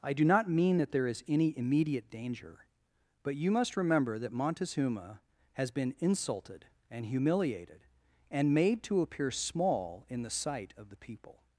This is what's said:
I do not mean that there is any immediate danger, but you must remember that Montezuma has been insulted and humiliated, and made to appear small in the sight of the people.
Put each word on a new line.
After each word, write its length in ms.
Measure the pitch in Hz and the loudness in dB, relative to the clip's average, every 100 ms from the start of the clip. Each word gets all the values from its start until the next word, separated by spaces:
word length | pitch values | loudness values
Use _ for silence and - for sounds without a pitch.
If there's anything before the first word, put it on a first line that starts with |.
I 100 | - | -4
do 120 | 139 | 4
not 240 | 156 202 214 | 6 6 4
mean 300 | 165 185 180 | 2 4 4
that 140 | 147 | 2
there 160 | 139 123 | 0 0
is 160 | 110 - | -4 -2
any 300 | 151 160 135 | 2 2 0
immediate 520 | 123 147 156 131 - | 0 2 2 -2 -6
danger, 560 | 113 123 120 82 85 _ _ _ _ _ _ | -10 -8 -8 -10 -20 _ _ _ _ _ _
but 140 | - 143 | -6 0
you 160 | 170 | 2
must 240 | 226 247 - | 2 0 0
remember 420 | 175 160 123 110 | 4 4 4 -2
that 140 | 117 | -4
Montezuma 880 | 120 143 165 180 - 135 107 90 107 _ _ _ | -2 -2 -2 -4 0 -2 -2 -8 -18 _ _ _
has 180 | - 127 | -6 -4
been 220 | 143 127 - | -2 -4 0
insulted 680 | 170 196 - 104 - 95 - _ _ | 0 0 -2 -6 -8 -20 -20 _ _
and 180 | 117 110 | -10 -4
humiliated, 760 | 131 143 185 165 98 87 78 _ _ _ _ _ | 0 2 2 0 -4 -10 -20 _ _ _ _ _
and 220 | 143 147 | 0 4
made 280 | 147 185 226 | 4 4 2
to 180 | - 196 | 0 0
appear 280 | 156 - 139 | 0 -2 -4
small 760 | - - 165 185 123 87 90 - | -4 -6 -2 0 0 -4 -12 -10
in 140 | 123 | -8
the 80 | 117 | -6
sight 440 | - 151 135 98 - | -6 -6 -6 -10 -16
of 120 | 104 | -20
the 60 | 101 | -18
people. 480 | - 110 - - _ | -16 -16 -16 -20 _